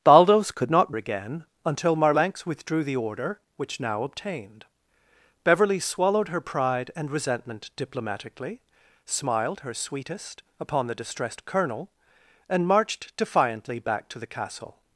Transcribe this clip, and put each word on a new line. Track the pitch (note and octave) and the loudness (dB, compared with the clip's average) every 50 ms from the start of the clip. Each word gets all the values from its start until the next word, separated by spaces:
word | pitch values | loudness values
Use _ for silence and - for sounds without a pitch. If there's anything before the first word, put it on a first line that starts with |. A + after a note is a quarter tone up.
| _ | _
Baldos | D#3 D3 D#3+ F3+ F#3 G#3 G#3+ G3+ - | 12 10 12 10 8 6 4 4 -2
could | - - - - | -4 -4 -2 2
not | D#3+ E3+ F#3 - A2+ | 4 2 2 2 -2
again | A2+ G2+ - G#2+ G2 G2 G#2+ C#3+ E3 D#3 _ _ _ _ | -8 -6 -4 -6 -6 -6 -8 -10 -10 -12 _ _ _ _
until | E3 D3 - - E3+ E3 | -4 -4 0 0 0 2
Marlanx | D#3 D#3 D3+ D3 D3 E3 F#3+ F#3+ - - | 4 4 4 4 4 2 0 -2 -8 -8
withdrew | E3+ D3+ - - - D#3+ D#3+ D3+ | -8 -8 -8 -6 -4 -4 -2 -2
the | C#3 C3+ | -2 -4
order | B2+ A2+ A2 G#2+ G2 B2 E3+ G#3 _ _ _ _ | -4 -4 -6 -6 -6 -6 -8 -8 _ _ _ _
which | - C#3+ - - - | -10 -8 -8 -6 -6
now | B2+ A2+ G#2+ G#2 B2 | -4 -4 -2 -2 -4
obtained, | C#3+ - - - G3+ F3+ C3 G2+ G2 G#2+ A2 - _ _ _ _ _ _ _ _ _ _ _ _ _ _ _ _ | -6 -8 -10 -8 -8 -8 -8 -10 -14 -20 -20 -20 _ _ _ _ _ _ _ _ _ _ _ _ _ _ _ _
Beverly | F3 E3+ F3 G#3 G3+ G3 F3+ | 4 6 6 6 2 2 -2
swallowed | - - - - F3+ G3 G3+ G#3+ G#3 | -2 -6 -2 2 2 4 4 2 0
her | E3 E3 E3+ | -2 -4 -6
pride | - - - D3+ C3 B2+ B2+ B2 B2+ - - | -6 -4 -2 -2 0 0 0 -2 -4 -6 -8
and | E3+ D3+ C#3 | -8 -8 -4
resentment | C#3 D#3 - C#3+ B2 A2+ - A#2+ A2+ G#2+ - - _ | -4 -4 -2 -2 -4 -4 -4 -10 -12 -12 -14 -16 _
diplomatically, | - C#3 - - B2+ A2+ G#2+ G2+ G2 - A2+ _ - B2+ D#3 A3 - _ _ _ _ _ _ _ _ _ | -10 -10 -6 -6 -6 -4 -4 -6 -6 -8 -16 _ -10 -10 -10 -10 -12 _ _ _ _ _ _ _ _ _
smiled | - - - - B2+ A#2 A2 A2+ C#3 G3 - | -8 -6 -4 -2 0 0 2 0 0 -4 -6
her | - C3 | -10 -10
sweetest | A2+ - - - C#3+ C#3 C3 - E3 G#3 - - - - _ _ _ _ | -8 -8 -8 -8 -8 -8 -8 -8 -10 -10 -10 -16 -18 -18 _ _ _ _
upon | D#3 - D3+ C#3 A#2+ A#2 | -8 -2 -2 -2 -2 -2
the | A#2 | -6
distressed | G#2+ A#2 - - - B2+ A2+ - - _ | -6 -8 -10 -6 -6 -6 -6 -6 -12 _
colonel, | - - F#3+ F#3 C#3+ A2+ A#2 F3 - _ _ _ _ _ _ _ _ _ _ _ - | -4 -2 0 0 0 -4 -8 -10 -14 _ _ _ _ _ _ _ _ _ _ _ -2
and | F#3 F3+ F3 | 0 0 2
marched | F3+ G3 G#3+ A3 - - - - - _ | 4 4 4 2 0 -6 -12 -12 -16 _
defiantly | - - - - F3 C3+ A#2+ A2+ G#2+ - - B2 A#2 | -6 -6 0 2 2 2 2 0 -6 -8 -8 -8 -6
back | - A#2+ G#2+ G2+ - _ | -2 -2 -2 -2 -4 _
to | - A#2 | -14 -14
the | A2+ | -14
castle. | _ - B2 G#2+ F#2 - - - - _ _ _ _ _ | _ -8 -8 -8 -8 -8 -14 -16 -16 _ _ _ _ _